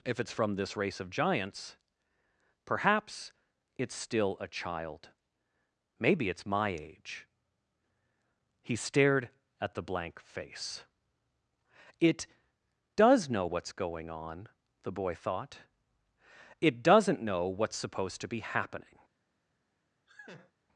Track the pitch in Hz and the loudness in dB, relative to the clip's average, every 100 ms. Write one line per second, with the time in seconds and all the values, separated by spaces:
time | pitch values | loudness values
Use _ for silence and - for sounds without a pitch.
0 | - 117 113 - 107 98 98 107 101 - | -4 -4 -4 0 0 0 -2 -2 -4 -4
1 | 92 110 170 151 98 - - - _ _ | -8 -2 0 0 -2 -8 -16 -18 _ _
2 | _ _ _ _ _ _ - 110 190 214 | _ _ _ _ _ _ -4 2 4 2
3 | - - - _ _ _ _ - 123 - | -2 -16 -16 _ _ _ _ -8 -6 -6
4 | - 113 98 - 95 - 92 82 80 76 | -2 2 2 0 -8 -8 -6 -6 -6 -10
5 | - _ _ _ _ _ _ _ _ _ | -18 _ _ _ _ _ _ _ _ _
6 | 117 180 101 87 104 101 104 85 78 - | 4 4 0 -4 -2 0 0 -2 -10 -16
7 | - - - _ _ _ _ _ _ _ | -16 -16 -18 _ _ _ _ _ _ _
8 | _ _ _ _ _ _ - 117 - 147 | _ _ _ _ _ _ -6 -4 0 4
9 | 139 135 117 _ _ _ 101 - 92 92 | 4 4 -2 _ _ _ -6 -6 -4 -4
10 | 85 - - - 73 - - - - _ | -4 -12 -14 -12 -12 -12 -12 -12 -18 _
11 | _ _ _ _ _ _ _ - - _ | _ _ _ _ _ _ _ -20 -20 _
12 | 165 156 - _ _ _ _ _ _ - | 2 2 -8 _ _ _ _ _ _ 6
13 | 220 269 147 110 87 87 - - 92 82 | 8 8 4 0 0 -2 -4 -6 -6 -6
14 | 80 80 80 82 104 _ _ _ - 95 | -8 -10 -10 -10 -14 _ _ _ -8 -4
15 | 95 82 - 92 135 - - _ _ _ | -4 -4 -6 -6 -8 -18 -20 _ _ _
16 | _ _ _ - - - 160 120 160 208 | _ _ _ -20 -20 2 2 4 8 8
17 | 202 156 110 90 90 95 107 - 113 - | 8 0 0 0 0 0 -2 -2 -6 -4
18 | 95 - 101 117 - 120 98 80 - - | -6 -6 -8 -8 -4 -4 -4 -10 -16 -20
19 | _ _ _ _ _ _ _ _ _ _ | _ _ _ _ _ _ _ _ _ _
20 | _ - 831 170 - _ _ | _ -20 -20 -20 -20 _ _